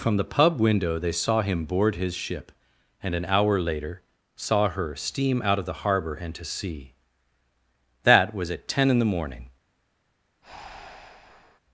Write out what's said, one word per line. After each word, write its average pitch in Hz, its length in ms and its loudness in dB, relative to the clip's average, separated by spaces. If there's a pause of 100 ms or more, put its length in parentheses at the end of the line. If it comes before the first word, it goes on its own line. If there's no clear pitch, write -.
From 107 160 2
the 98 160 -2
pub 156 260 4
window 98 380 2
they 85 140 -2
saw 113 300 0
him 92 240 -2
board 95 280 2
his 90 220 -4
ship, - 360 -10 (520)
and 95 100 -2
an 87 100 -2
hour 101 380 2
later 80 400 -4 (340)
saw 104 320 2
her 82 280 -4
steam 135 480 -4
out 101 160 2
of 87 80 -6
the - 180 -10
harbor 87 300 0
and 82 180 -10
to - 100 -12
sea. 78 520 -10 (1040)
That 107 320 6
was 90 160 -4
at 80 180 -8
ten 135 220 2
in 127 80 4
the 113 140 2
morning 67 400 -4 (2250)